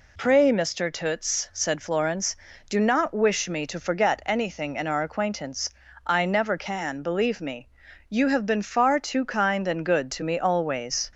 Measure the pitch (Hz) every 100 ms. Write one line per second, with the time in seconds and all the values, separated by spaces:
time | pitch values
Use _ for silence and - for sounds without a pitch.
0 | - - 247 277 285 214 170 - 175 -
1 | 160 160 - - - - - 151 - 160
2 | 156 180 190 - - - - 202 214 262
3 | 330 214 214 190 - 160 147 170 - 175
4 | 208 147 - 226 208 - - 175 156 151
5 | 156 - 208 202 135 135 - _ - -
6 | - 175 175 202 220 180 - 196 160 139
7 | 156 175 240 214 147 120 - _ - -
8 | _ 214 269 269 208 214 202 240 247 294
9 | - 262 254 220 196 196 185 165 165 165
10 | 131 - 160 170 185 175 160 131 120 -
11 | -